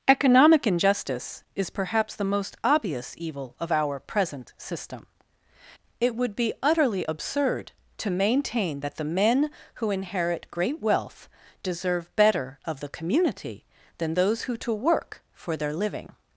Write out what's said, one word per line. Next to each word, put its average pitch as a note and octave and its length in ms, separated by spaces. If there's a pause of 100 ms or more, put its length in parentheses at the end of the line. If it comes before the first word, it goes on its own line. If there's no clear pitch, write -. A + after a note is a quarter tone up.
Economic C#4 580
injustice F3 760 (120)
is G3 140
perhaps G#3+ 460
the - 80
most G3 400
obvious G3+ 540
evil C#3 420
of E3 120
our D3+ 280
present D#3+ 580
system. - 480 (960)
It A#3+ 160
would A#3 200
be A#3 180 (100)
utterly C4+ 420
absurd D#3+ 680 (260)
to - 100
maintain F#3+ 720
that C#3+ 180
the D#3 60
men A3 460 (260)
who G#3+ 140
inherit F#3 640
great A#3 300
wealth D#3+ 460 (360)
deserve F3 520
better F3+ 480
of D3 160
the - 80
community F3+ 760 (340)
than D#3+ 160
those F#3+ 300
who A#3+ 140
to - 140
work A#3 500 (120)
for D#3+ 240
their D3+ 160
living. E3 360 (260)